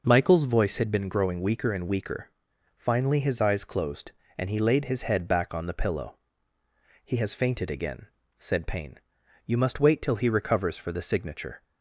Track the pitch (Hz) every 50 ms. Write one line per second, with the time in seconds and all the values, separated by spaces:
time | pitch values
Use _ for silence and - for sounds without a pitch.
0 | - 120 120 127 147 - 185 170 147 127 120 113 107 98 - - 117 107 107 101
1 | 98 95 - 104 98 92 90 87 90 101 113 - - 120 104 90 87 87 98 95
2 | - - - - - _ _ _ _ _ _ _ _ _ _ _ - - 117 123
3 | 131 135 147 147 135 143 123 - 107 104 101 98 - - - 98 82 73 73 -
4 | - - _ _ _ _ _ - 95 92 107 107 107 113 123 143 - - 131 127
5 | - - 107 92 87 98 92 87 87 - - 82 85 87 87 - - 101 82 73
6 | 62 55 - _ _ _ _ _ _ _ _ _ _ _ _ _ _ _ _ _
7 | _ - 127 117 113 98 - - 127 127 123 - - - 76 65 82 76 62 -
8 | - _ _ _ _ _ _ _ - - - 85 80 - - 90 78 67 - -
9 | _ _ _ _ _ _ _ _ _ - 117 120 127 131 - - 143 151 160 147
10 | - - 120 104 123 120 110 104 - - 117 95 98 85 - - - - 85 87
11 | 82 - 110 92 - 82 73 - - 65 58 - _ _ _ _